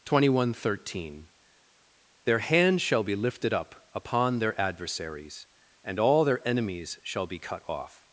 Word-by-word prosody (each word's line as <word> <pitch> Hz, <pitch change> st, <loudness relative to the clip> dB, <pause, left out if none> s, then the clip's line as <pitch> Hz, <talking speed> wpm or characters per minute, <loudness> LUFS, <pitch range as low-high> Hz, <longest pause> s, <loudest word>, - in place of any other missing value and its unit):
Twenty 140 Hz, -3 st, +5 dB
one 125 Hz, -2 st, +2 dB
thirteen 80 Hz, -8 st, -6 dB, 1.0 s
Their 115 Hz, -1 st, +4 dB
hand 175 Hz, -, +5 dB
shall 110 Hz, -, +2 dB
be 100 Hz, 0 st, -2 dB
lifted 120 Hz, +4 st, -2 dB
up -, -, -5 dB
upon 125 Hz, 0 st, 0 dB
their 110 Hz, -2 st, -1 dB
adversaries, 85 Hz, -5 st, -5 dB, 0.4 s
and -, -, -6 dB
all 150 Hz, +3 st, +6 dB
their 135 Hz, -4 st, +1 dB
enemies 100 Hz, -9 st, -2 dB
shall 95 Hz, -1 st, -4 dB
be 90 Hz, 0 st, -9 dB
cut -, -, -9 dB
off. -, -, -8 dB
110 Hz, 150 wpm, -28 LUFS, 90-125 Hz, 1.0 s, all